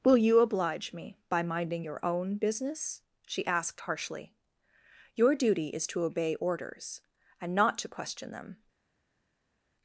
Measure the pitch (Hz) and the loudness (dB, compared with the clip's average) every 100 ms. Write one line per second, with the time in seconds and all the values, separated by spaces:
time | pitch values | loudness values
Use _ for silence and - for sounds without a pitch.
0 | 262 254 220 226 233 190 170 - - 170 | 8 6 8 6 6 2 0 -2 -8 -12
1 | 151 - _ 175 170 165 170 170 160 147 | -14 -16 _ 0 0 -2 -2 -4 -6 -4
2 | 175 175 185 202 214 220 262 311 - - | -2 -2 -2 0 -2 -2 -6 -6 -10 -10
3 | _ _ - - 170 175 165 - - 156 | _ _ -8 -6 -2 -2 -4 -10 -8 -6
4 | - 160 - _ _ _ _ _ _ _ | -6 -10 -14 _ _ _ _ _ _ _
5 | _ - 240 302 233 175 151 - - 180 | _ 4 4 6 4 2 0 -6 -4 -2
6 | 170 165 160 156 175 170 - - - - | -2 0 -2 -2 -2 -2 -6 -12 -14 -14
7 | _ _ _ _ 175 185 214 - - - | _ _ _ _ -4 2 2 0 -10 -10
8 | - - - - - - _ _ _ _ | -10 -10 -12 -12 -14 -18 _ _ _ _
9 | _ _ _ _ _ _ _ _ | _ _ _ _ _ _ _ _